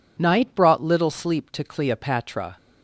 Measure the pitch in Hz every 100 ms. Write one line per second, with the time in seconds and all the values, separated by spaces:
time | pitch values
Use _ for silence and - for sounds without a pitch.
0 | _ - 170 196 262 - 170 160 160 170
1 | 165 - 170 160 - - - - 139 110
2 | 139 123 - 107 87 90 _ _